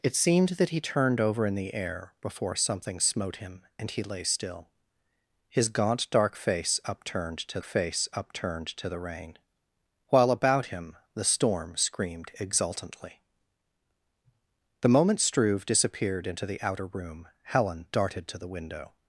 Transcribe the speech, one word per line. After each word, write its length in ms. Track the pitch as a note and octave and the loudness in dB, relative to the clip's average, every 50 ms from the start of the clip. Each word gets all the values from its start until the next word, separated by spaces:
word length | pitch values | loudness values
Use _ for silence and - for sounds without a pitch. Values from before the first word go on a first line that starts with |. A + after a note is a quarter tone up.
| - | 0
It 120 | C3+ - | 0 2
seemed 340 | - - F3+ E3+ F3+ F#3 F3+ | 4 4 6 6 6 6 4
that 200 | F3+ - F#3 - | 4 2 0 2
he 120 | D#3+ D#3+ | 2 -4
turned 400 | - - - D3 C3+ C3 B2 A#2 | -4 0 2 2 4 4 4 4
over 240 | A2 G#2+ G#2+ A#2 A2 | 2 2 2 2 0
in 80 | G#2 G2 | 0 0
the 200 | G2 F#2+ F#2+ - | -2 -4 -4 -4
air 400 | A2 F#2 F2 E2+ F2+ F#2+ - _ _ | -4 -4 -4 -6 -8 -10 -14 _ _
before 340 | - G#2+ - - A2+ F#2 F#2 | -10 -10 -6 -4 -4 -4 0
something 440 | - - - G#2+ F#2 - - F#2 - | 0 0 0 0 -4 -4 -8 -4 0
smote 360 | - - - A2+ G2 F#2 - | 0 0 0 0 -4 -4 -6
him 280 | - G#2 F#2 F#2 F#2 _ _ _ | -8 -12 -12 -14 -16 _ _ _
and 140 | - A2 A2 | -10 -8 -6
he 100 | - - | -4 -6
lay 220 | G#2 G2+ G2+ F#2 F2+ | -6 -6 -8 -6 -2
still, 440 | - - - - F#2 F2+ E2+ F2 _ _ _ _ _ _ _ _ _ _ _ _ _ _ _ _ | -2 -2 -2 -4 -8 -8 -12 -16 _ _ _ _ _ _ _ _ _ _ _ _ _ _ _ _
his 220 | _ - C3+ A#2 A2+ | _ 2 2 2 2
gaunt, 400 | A2 - G#2+ G#2+ A#2 - - _ | 2 2 2 2 2 0 -2 _
dark 260 | - A#2 G#2+ G#2+ - | 4 4 4 4 0
face 440 | - - A2+ F#2+ E2+ E2+ - - - - | -2 -2 -2 -2 0 0 -2 -2 -2 -4
upturned 520 | - G2+ _ - - - F#2+ E2+ E2 E2 D#2+ | -6 -8 _ -10 -6 -4 -4 -4 -4 -6 -8
to 220 | - - - G2 - | -10 -8 -8 -8 -8
face 440 | - - A2 F2+ E2+ - - - - - | 0 0 0 0 0 -2 -4 -6 -4 -4
upturned 520 | G#2 G2 _ - - - F2+ E2 E2 D#2+ - | -8 -8 _ -10 -6 -6 -4 -4 -6 -6 -8
to 220 | - - - F#2 | -10 -8 -8 -6
the 100 | F2 F2 | -6 -6
rain, 380 | F2 F2 E2 E2 E2 D#2+ D#2+ - _ _ _ _ _ _ _ _ _ _ _ _ _ | -6 -8 -8 -10 -12 -14 -16 -20 _ _ _ _ _ _ _ _ _ _ _ _ _
while 240 | _ - C3 B2 B2 | _ 6 6 8 6
about 360 | B2 - - C3 C3 C#3 B2 | 4 4 4 4 4 4 0
him 300 | - - F2 E2+ D#2+ - - _ _ _ | -2 -8 -10 -10 -12 -16 -20 _ _ _
the 120 | G#2+ A#2 | 0 2
storm 520 | - - - - A#2 G2 E2+ D#2+ F2 F2+ | 2 2 4 4 2 2 0 -4 -8 -2
screamed 540 | - - - - - G2+ F2 E2+ E2+ E2 - - - | -2 -2 -2 0 -4 -4 -4 -4 -10 -12 -14 -8 -8
exultantly. 840 | G2+ F#2 - - F#2+ F2 F2 - - - - - - F#2 - _ _ _ _ _ _ _ _ _ _ _ _ _ _ _ _ _ _ _ _ _ _ _ _ _ _ _ _ _ _ _ _ _ | -6 0 0 0 0 0 -4 -8 -10 -12 -14 -16 -16 -18 -18 _ _ _ _ _ _ _ _ _ _ _ _ _ _ _ _ _ _ _ _ _ _ _ _ _ _ _ _ _ _ _ _ _
The 80 | - A#2+ | 6 6
moment 300 | A#2+ C#3 E3+ G3 G#3+ F#3 | 8 8 6 6 4 2
Struve 460 | - - - C#3 A2+ G#2 G2+ G2 - | 2 2 4 4 4 4 2 0 0
disappeared 600 | - A2+ - - G#2+ - - A2+ G2 F#2+ F#2 F2 | 2 2 2 2 2 -2 -2 -2 -2 -2 -2 -4
into 200 | G2 F2 - - | -6 -6 -6 -6
the 160 | F#2+ G2 - | -6 -6 -4
outer 260 | - G2+ F#2+ F#2+ F#2+ | -4 -4 -4 -4 -6
room 400 | F2+ - G2 F2+ E2 D#2+ D#2+ E2+ - _ _ _ | -8 -8 -8 -8 -8 -10 -14 -16 -18 _ _ _
Helen 420 | - - C3+ A2 F#2+ E2+ E2 E2+ _ | -2 0 0 0 0 -4 -8 -12 _
darted 360 | - A2+ G2 F#2 - F#2 E2+ | 0 0 0 0 -2 -8 -10
to 100 | - - | -10 -12
the 100 | F#2 F2+ | -12 -10
window. 460 | F2+ F#2+ F2 D#2+ D#2+ D#2+ D#2 C#2 - _ _ _ | -10 -10 -8 -8 -10 -10 -12 -12 -14 _ _ _